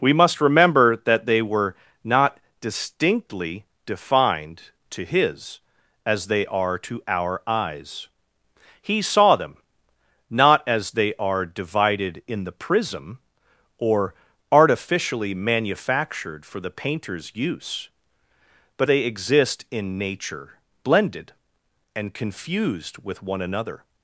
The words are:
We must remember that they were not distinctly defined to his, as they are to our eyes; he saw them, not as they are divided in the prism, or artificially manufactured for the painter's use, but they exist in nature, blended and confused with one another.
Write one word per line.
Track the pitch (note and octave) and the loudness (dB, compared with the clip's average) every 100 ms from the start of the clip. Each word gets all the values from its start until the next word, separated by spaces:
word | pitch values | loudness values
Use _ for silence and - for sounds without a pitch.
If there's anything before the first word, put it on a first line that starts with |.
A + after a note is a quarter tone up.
We | B2+ | 4
must | D3+ F3 - | 4 4 4
remember | D3 D3+ F3 C#3+ A#2+ A2+ | 4 6 6 6 4 4
that | - A2+ A2 | 2 2 4
they | A2+ | 2
were | G#2+ G#2+ G2+ - _ _ | 2 0 -2 -4 _ _
not | A2+ B2+ C#3 _ _ _ | 0 2 2 _ _ _
distinctly | A2+ - - _ D#3+ A3+ - G2 E2+ F#2 _ _ | -8 -6 -10 _ 0 0 -4 -8 -8 -8 _ _
defined | - G2 - C3+ B2 D#2+ D2+ E2 - _ _ | -10 -10 0 2 4 0 -8 -18 -20 _ _
to | - | -12
his, | F2 E3+ A#2+ - - - _ _ _ _ | -4 -2 -2 -4 -18 -20 _ _ _ _
as | A2+ G#2 | -2 -2
they | F#2+ G#2 G2 | 0 -2 -2
are | G2 F#2 F2+ | -2 -2 -4
to | - A#2 - | -8 -12 -4
our | F2+ F2 F#2 | -4 -2 -6
eyes; | - A2+ F2+ D2 C#2+ - - _ _ _ _ _ _ _ | -4 -4 -4 -10 -14 -16 -18 _ _ _ _ _ _ _
he | - G#3+ | -6 -4
saw | G3 G#3 G#3 | 0 4 6
them, | A#2+ D#2 - _ _ _ _ _ _ _ | 4 0 -12 _ _ _ _ _ _ _
not | A#2 C#3+ D3+ | 4 6 6
as | - A2+ G2 | 2 -2 -2
they | A#2 G#2+ - | -2 -2 0
are | G2 F#2+ | -2 -2
divided | F2 F#2+ F2 G#2 G#2 G#2 F#2+ E2+ - | -4 -8 -4 2 2 2 -4 -6 -10
in | G#2+ | -8
the | F2+ | -8
prism, | - - G3 G3 E2+ D2 B2 _ _ _ _ _ _ | -12 -2 -2 -2 -10 -14 -18 _ _ _ _ _ _
or | A#2 G#2+ F#2+ _ _ _ _ | 0 2 0 _ _ _ _
artificially | C#3+ D#3 A#2 - F3 - B2 G2+ | 6 6 4 0 -4 -2 -6 -6
manufactured | F#2 G#2 A#2 G#2+ F#2 - C3 D3+ - F2 D#2 - | -4 -2 -2 -2 -6 -4 -4 -4 -10 -12 -14 -14
for | G2+ | -10
the | F2+ | -10
painter's | - C#3 D#3 - F2 - | -8 -8 -8 -8 -10 -10
use, | G#2 D3+ - - - - _ _ _ _ _ _ _ _ - | -8 -6 -6 -10 -12 -12 _ _ _ _ _ _ _ _ -4
but | |
they | C3 C#3 | 0 0
exist | A#2+ G#2+ F#2+ D3 B2+ - - | -2 -8 2 2 2 -4 -8
in | A#2 G2 F#2+ | -6 -6 -4
nature, | G2 G2 - D2+ C#2 _ _ _ | -6 -6 -10 -12 -16 _ _ _
blended | B2 F3 F#3+ E2 D#2 _ _ _ _ _ _ A2 | 2 2 2 -6 -16 _ _ _ _ _ _ -8
and | G#2 | -8
confused | - G#2+ F#2 - F#3+ G#3 F2+ - - | -6 -8 -8 -6 -4 -2 -4 -10 -12
with | G2 F2+ | -10 -8
one | F#2+ F#2+ | -6 -4
another. | F2+ G2 F#2 - _ _ | -4 -4 -6 -12 _ _